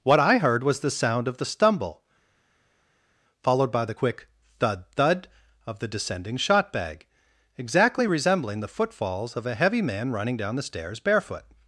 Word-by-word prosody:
What 140 +3 +7
I 235 - +6
heard 120 - +2
was 140 -1 +1
the 145 - -1
sound 125 -3 0
of 125 -1 -4
the - - -4
stumble, 205 - +1 1.4
followed 130 +1 +2
by 115 -1 0
the 110 - -7
quick - - -3 0.3
thud, 100 -6 -1
thud, 170 +6 +2 0.4
of 115 -2 -10
the 115 - -5
descending 105 +1 -5
shot 200 +6 +3
bag, 80 -5 -7 0.5
exactly 230 - +3
resembling 165 - +1
the 105 - -7
footfalls 120 - -4
of 120 0 -7
a 125 - -3
heavy 195 - +2
man 125 - -3
running 120 +3 -3
down 105 +1 -5
the 140 - -3
stairs 105 +4 -9
barefoot. 205 - 0
125 Hz, 170 wpm, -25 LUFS, 110-180 Hz, 1.4 s, What